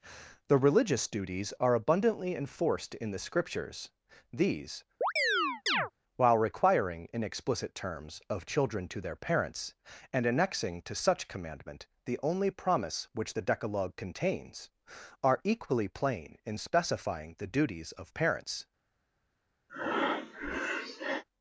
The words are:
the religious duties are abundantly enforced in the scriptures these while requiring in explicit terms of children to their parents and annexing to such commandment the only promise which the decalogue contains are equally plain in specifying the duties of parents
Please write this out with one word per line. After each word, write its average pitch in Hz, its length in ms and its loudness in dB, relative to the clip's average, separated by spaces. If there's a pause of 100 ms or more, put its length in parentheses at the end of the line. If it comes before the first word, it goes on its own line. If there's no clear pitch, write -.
(460)
the 143 100 8
religious 143 500 6
duties 95 520 -4
are 123 160 6
abundantly 180 600 2
enforced 135 600 -2
in 110 160 -4
the 95 80 -4
scriptures - 720 -4 (420)
these 117 500 -2 (1300)
while 120 200 6
requiring 107 680 2
in 113 180 -2
explicit - 500 -4
terms 78 560 -6
of 98 160 -4
children 107 440 0
to 104 120 -6
their 85 140 -6
parents - 580 -2 (400)
and 127 100 2
annexing 120 600 0
to 110 100 -8
such - 320 2
commandment 78 600 -10 (160)
the 120 180 -2
only 190 300 0
promise 131 600 -2
which 107 220 -4
the 110 100 -2
decalogue 101 540 0
contains 95 720 -4 (540)
are 131 200 6
equally 131 440 2
plain 101 560 -4
in 107 140 -4
specifying 98 800 0
the 104 80 -6
duties 95 460 -2
of - 200 -14
parents - 540 -2 (2750)